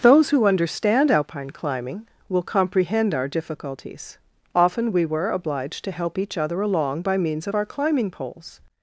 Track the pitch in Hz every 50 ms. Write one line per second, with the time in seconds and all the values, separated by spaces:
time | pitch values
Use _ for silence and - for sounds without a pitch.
0 | - 240 269 311 302 - 302 269 220 202 190 170 170 160 - - - 208 220 262
1 | 302 294 226 151 147 - - 147 139 135 - - - 151 135 127 120 123 151 208
2 | 226 _ _ _ _ _ 185 180 175 - - 202 185 185 - 196 180 - 208 226
3 | 220 208 170 131 131 139 - 165 - - 156 - - 139 135 - - - - 143
4 | - - - _ _ _ _ _ _ _ _ - 175 180 - 240 233 233 180 180
5 | 170 151 156 156 170 220 - 180 - 156 143 135 131 147 - - - 196 180 170
6 | 170 170 165 185 202 - - 180 151 151 170 185 208 208 196 165 147 135 139 160
7 | 180 190 190 190 175 160 156 156 160 202 202 208 208 - - - 285 311 311 262
8 | 220 190 - - 135 123 - 156 - - - - - - _ _